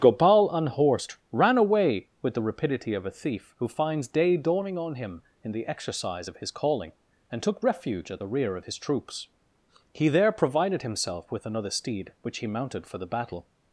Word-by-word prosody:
Gopal, 200 +4 +8
unhorsed, 150 -4 +2
ran 250 0 +6
away 205 - +4
with - - 0
the 120 - -1
rapidity 115 0 -2
of 95 -1 -5
a 95 - -4
thief - - -6
who 120 - -1
finds 155 +1 -2
day 165 +6 +4
dawning 180 +4 0
on 165 -3 -4
him 100 -10 -9 0.2
in 110 - -6
the 115 +1 -6
exercise - - -5
of - - -11
his - - -6
calling, - - -1 0.4
and 120 - -7
took 210 -1 0
refuge 175 - -1
at 95 +1 -9
the 100 - -8
rear 115 -6 -1
of - - -16
his - - -6
troops. - - -4 0.6
He 155 - +3
there 190 +8 +6
provided 170 0 +1
himself 95 -8 -4
with - - -7
another 110 -2 -4
steed 100 -3 -4
which 120 - -6
he 120 - -5
mounted 115 +5 -5
for - - -9
the 95 - -8
battle. 105 -4 -6
135 Hz, 190 wpm, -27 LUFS, 110-175 Hz, 0.6 s, Gopal